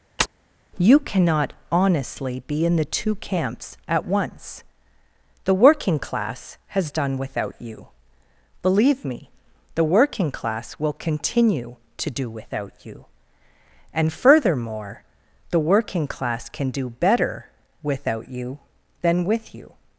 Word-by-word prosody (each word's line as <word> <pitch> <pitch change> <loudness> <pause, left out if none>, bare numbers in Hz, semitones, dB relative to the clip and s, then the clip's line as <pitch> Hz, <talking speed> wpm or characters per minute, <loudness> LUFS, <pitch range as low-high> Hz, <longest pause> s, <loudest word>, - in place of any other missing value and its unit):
You 225 +11 +8
cannot 170 - +1 0.2
honestly 140 -8 0
be 150 +2 0
in 170 0 +3
the 155 -2 +2
two 215 +7 -1
camps 185 -4 -5
at - - 0
once. - - -3 0.8
The 190 - +4
working 205 - +6
class - - -6
has 185 -6 -1
done 140 -3 -1
without 135 0 -4
you. 115 -2 -12 0.7
Believe 225 +9 +3
me, 125 - -7 0.5
the 165 - +4
working 185 - +3
class 115 +1 -5
will 150 0 0
continue 155 - 0 0.2
to 155 - -2
do 125 -1 -4
without 105 -2 -8
you. - - -15 0.9
And, 160 0 +1
furthermore, 135 - +3 0.5
the 170 - +4
working 180 -2 +2
class 120 -2 -4
can 135 -2 -4
do 130 -2 -4
better 180 - +1 0.3
without 135 -6 -3
you 125 +2 -7 0.4
than 175 +1 +2
with 220 +3 -2
you." - - -16
155 Hz, 125 wpm, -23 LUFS, 130-190 Hz, 0.9 s, You